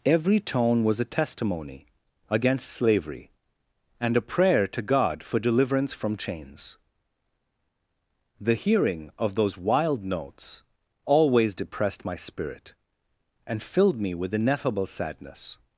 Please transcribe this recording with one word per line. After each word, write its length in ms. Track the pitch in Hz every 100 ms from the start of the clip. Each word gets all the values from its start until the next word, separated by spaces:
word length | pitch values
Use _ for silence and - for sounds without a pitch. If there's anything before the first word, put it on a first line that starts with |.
Every 340 | - 160 160 214
tone 440 | - 127 117 117
was 160 | 110 107
a 60 |
testimony 800 | 120 - 151 - 110 85 73 67 _ _ _ _ _
against 440 | 113 127 131 -
slavery, 580 | - 117 104 76 64 - _ _ _ _ _ _ _
and 180 | 120 117
a 40 |
prayer 440 | - - 185 135
to 160 | 98 -
God 400 | 101 135 101 76
for 180 | - 120
deliverance 540 | 113 117 131 135 139
from 240 | - 104 107
chains. 640 | - 82 69 69 - - _ _ _ _ _ _ _ _ _ _ _ _ _ _ _ _
The 160 | 104
hearing 580 | 113 202 214 123 82 76 -
of 160 | 110
those 220 | 98 104 90
wild 480 | 92 131 165 131
notes 580 | 95 90 69 - - - _ _ _ _
always 480 | - 147 151 123 110
depressed 520 | 92 90 - 101 -
my 100 | 101
spirit, 600 | 87 - - 76 62 - _ _ _ _ _ _ _
and 160 | - 110
filled 380 | - - 202 127
me 160 | 98
with 180 | 87 95
ineffable 540 | 107 117 139 135 101 95
sadness. 720 | - 82 71 71 - - - _